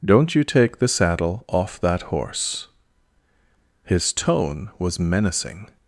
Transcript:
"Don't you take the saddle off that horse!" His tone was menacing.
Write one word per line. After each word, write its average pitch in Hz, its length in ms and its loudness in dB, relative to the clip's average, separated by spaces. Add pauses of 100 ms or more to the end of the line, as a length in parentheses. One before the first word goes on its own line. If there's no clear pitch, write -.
"Don't 127 300 4
you 151 100 4
take 120 340 2
the 123 100 2
saddle 87 600 0
off 92 340 -2
that 87 220 0
horse!" - 680 -6 (1120)
His - 300 0
tone 101 640 -2
was 90 220 -4
menacing. 90 680 -2 (200)